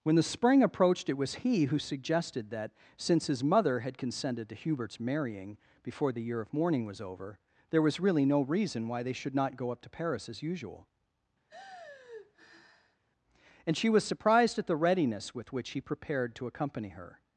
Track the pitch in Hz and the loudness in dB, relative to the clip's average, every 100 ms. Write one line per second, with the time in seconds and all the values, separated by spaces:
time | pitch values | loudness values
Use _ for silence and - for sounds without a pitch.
0 | 156 165 156 - 240 269 220 - 180 180 | 6 4 4 2 6 6 6 6 4 4
1 | - 139 135 - 247 226 139 151 - 139 | -2 -2 -4 -2 0 2 2 0 -4 -8
2 | 127 165 165 127 104 113 110 _ - - | -2 -2 -2 -8 -6 -8 -8 _ -20 -10
3 | - 170 - 131 139 202 165 123 127 127 | 2 2 2 0 4 4 4 0 -4 -6
4 | 127 - 139 117 110 107 165 143 110 - | -6 -4 -6 -6 -8 -6 -4 -4 -4 -6
5 | 117 147 131 101 95 107 _ _ 131 - | -4 -4 -4 -8 -14 -16 _ _ -14 -2
6 | 143 120 117 117 107 147 170 143 107 95 | -2 -2 -4 -6 -4 -2 2 0 -2 -8
7 | 98 92 98 104 _ _ _ 160 156 143 | -12 -10 -12 -14 _ _ _ 2 4 2
8 | 196 160 139 143 135 175 196 120 113 120 | 2 4 4 4 2 0 0 -2 -4 -4
9 | 123 123 143 135 135 127 123 120 - - | -4 -6 -4 -2 -2 -4 -6 -6 -12 -8
10 | 165 120 - 107 151 180 107 82 _ _ | -4 -4 -8 -8 -6 -6 -10 -14 _ _
11 | _ _ _ _ _ 659 784 740 622 554 | _ _ _ _ _ -20 -18 -18 -18 -20
12 | 494 453 392 _ - - - _ _ _ | -18 -18 -18 _ -20 -20 -20 _ _ _
13 | _ _ _ _ _ _ - 156 226 214 | _ _ _ _ _ _ -4 0 4 4
14 | - 170 214 226 233 - - 156 170 185 | 2 0 4 6 4 0 -2 2 2 4
15 | 135 104 - 120 - 131 - 143 - 147 | 2 -2 -8 -12 -8 -8 -6 -8 -6 -8
16 | - 139 120 - 123 - 139 - 104 90 | -4 -4 -4 -6 -10 -4 -6 -4 -10 -10
17 | 87 - _ | -18 -20 _